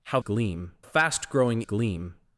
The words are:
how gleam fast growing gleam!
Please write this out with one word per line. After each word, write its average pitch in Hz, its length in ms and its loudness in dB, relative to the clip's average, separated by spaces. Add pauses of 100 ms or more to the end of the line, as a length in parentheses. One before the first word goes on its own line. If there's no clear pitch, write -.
how 135 140 0
gleam 101 600 -2
fast - 500 0
growing 120 320 2
gleam! 98 580 -2 (180)